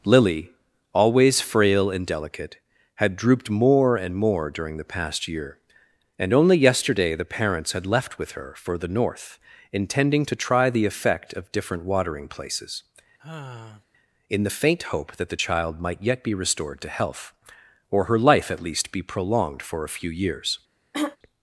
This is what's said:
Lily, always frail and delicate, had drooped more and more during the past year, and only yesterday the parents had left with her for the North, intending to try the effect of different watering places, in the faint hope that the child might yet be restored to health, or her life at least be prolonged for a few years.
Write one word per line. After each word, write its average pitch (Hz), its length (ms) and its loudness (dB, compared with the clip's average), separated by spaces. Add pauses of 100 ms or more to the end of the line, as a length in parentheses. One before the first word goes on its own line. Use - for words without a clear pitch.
Lily, 98 460 4 (460)
always 127 460 6
frail 101 500 2
and 92 160 -4
delicate, 76 500 -8 (380)
had 101 200 0
drooped 117 360 2
more 127 440 4
and 92 200 -4
more 95 340 0
during 78 280 -8
the 78 140 -12
past 80 360 -6
year, 78 320 -8 (580)
and 92 160 0
only 175 240 6
yesterday 123 560 4
the 85 200 -6
parents 95 400 -2
had 90 120 -6
left 113 320 -2
with - 140 -8
her 67 260 -14
for 87 220 -6
the 90 80 -6
North, 101 500 -4 (340)
intending 143 540 0
to 117 100 -4
try 127 360 2
the 110 160 0
effect - 460 -2
of - 180 -10
different 92 320 -6
watering 87 440 -2
places, - 540 -10 (1500)
in 101 140 2
the 101 80 -2
faint 165 320 0 (120)
hope 73 220 -6
that - 140 -6
the 85 120 -6
child 82 380 -2
might 87 240 -6
yet 123 220 -2
be 110 100 -2
restored 82 480 -4
to 85 80 -10
health, - 420 -6 (600)
or 98 140 2
her 113 120 2
life 123 320 4
at 85 120 -4
least 85 280 -4
be 92 120 -4
prolonged 92 600 -2
for 80 220 -6
a 76 100 -8
few 87 160 -8
years. 85 480 -4 (840)